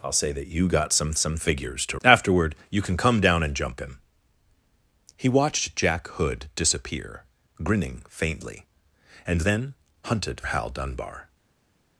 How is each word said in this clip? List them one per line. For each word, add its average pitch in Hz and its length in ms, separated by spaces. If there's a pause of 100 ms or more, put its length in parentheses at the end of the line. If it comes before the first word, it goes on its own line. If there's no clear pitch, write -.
I'll 69 80
say 76 200
that 71 160
you 85 200
got 80 260
some 78 240
some 80 200
figures 67 500
to. - 180
Afterward, 90 500 (160)
you 101 120
can 87 140
come 120 240
down 85 220
and 73 140
jump 69 240
him!" 67 180 (1160)
He 131 120
watched 139 480
Jack 82 320
Hood 65 460
disappear, - 680 (380)
grinning 67 460
faintly, 60 580 (600)
and 87 160
then 107 340 (300)
hunted 92 420
Hal 57 240
Dunbar. 64 600 (720)